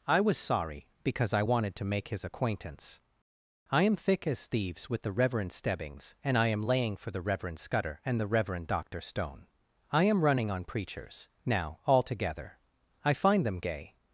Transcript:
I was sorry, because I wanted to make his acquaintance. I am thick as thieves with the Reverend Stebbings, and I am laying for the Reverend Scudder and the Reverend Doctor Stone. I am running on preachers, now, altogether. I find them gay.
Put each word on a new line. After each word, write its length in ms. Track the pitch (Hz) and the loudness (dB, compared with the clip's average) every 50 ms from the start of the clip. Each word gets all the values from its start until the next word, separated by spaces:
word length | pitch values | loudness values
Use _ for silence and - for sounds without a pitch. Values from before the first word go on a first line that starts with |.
| _ | _
I 120 | - 151 180 | 2 2 4
was 180 | 208 214 170 | 4 4 2
sorry, 520 | - - - 127 101 85 80 76 73 - _ _ _ _ | 0 0 0 0 0 0 -2 -6 -10 -14 _ _ _ _
because 280 | 135 - - 123 101 | -4 0 0 0 2
I 120 | - 104 | 2 2
wanted 340 | 104 107 123 117 110 101 - | 2 4 2 2 2 0 -2
to 80 | - - | -4 -2
make 240 | 98 104 101 - | 0 0 -2 -2
his 160 | - 110 98 - | -4 -6 -6 -6
acquaintance. 760 | 85 - - 131 117 104 - - 82 71 - - - - - _ _ _ _ _ _ _ _ _ _ _ _ _ _ | -8 -4 -2 -2 -2 -2 -4 -8 -12 -12 -10 -10 -12 -12 -12 _ _ _ _ _ _ _ _ _ _ _ _ _ _
I 140 | 135 147 185 | 4 4 4
am 140 | 214 214 | 4 2
thick 280 | - - - 190 - - | 2 2 2 2 2 2
as 220 | 165 123 - - | -2 -2 -2 -2
thieves 400 | - - 113 98 90 85 - - | -2 -2 0 0 -2 -4 -8 -4
with 140 | - 123 - | -4 -4 -2
the 100 | - 110 | -2 -2
Reverend 400 | 92 104 127 127 127 110 98 87 | 2 2 2 2 2 0 -2 -2
Stebbings, 640 | - - - - 95 85 85 73 71 - - - - _ - | -6 -4 -2 -2 -2 -2 -4 -10 -10 -12 -14 -14 -16 _ -2
and 140 | 143 127 | 2 2
I 100 | 117 113 | 4 4
am 180 | 113 110 104 107 | 4 2 0 2
laying 300 | 110 127 131 123 110 101 | 2 2 2 2 -2 -4
for 140 | - - 113 | -6 -8 -8
the 80 | 90 95 | -6 -4
Reverend 400 | 85 101 98 - - 90 82 - | -2 -2 -2 -2 -2 -6 -6 -6
Scudder 400 | - - - 113 - 78 73 - _ | -4 -2 -2 -2 -2 -2 -8 -6 _
and 120 | 131 123 | -2 -2
the 80 | 110 107 | -2 0
Reverend 420 | 98 110 110 104 101 90 87 85 | 2 2 2 2 0 -4 -6 -2
Doctor 340 | - 95 85 85 _ - 85 | -2 -2 -2 -2 _ -10 -8
Stone. 440 | - - - 104 87 73 69 - - _ _ _ _ _ _ _ _ _ | -8 -6 -4 -4 -4 -4 -6 -14 -20 _ _ _ _ _ _ _ _ _
I 120 | - 156 180 | 0 2 4
am 200 | 208 214 190 156 | 4 4 4 4
running 260 | 147 139 127 113 104 | 4 4 4 2 0
on 140 | 98 92 95 | -2 -4 -4
preachers, 640 | - - 117 95 - - - - - - - - _ _ _ _ | -4 -4 -6 -4 -4 -8 -12 -12 -12 -14 -16 -16 _ _ _ _
now, 360 | 123 113 95 82 76 76 - _ | 0 0 0 0 -2 -8 -6 _
altogether. 720 | - 135 127 120 - 120 92 104 85 78 - 69 - - _ _ _ _ _ _ _ _ _ - | 4 4 4 4 0 -4 -2 -2 -4 -4 -6 -12 -14 -16 _ _ _ _ _ _ _ _ _ 0
I 80 | 147 | 0
find 340 | 139 - - 196 208 202 143 | 0 4 4 4 4 4 2
them 140 | 113 92 87 | 0 -2 -2
gay. 360 | - 87 80 73 78 - _ _ _ _ | -4 -4 -6 -6 -10 -16 _ _ _ _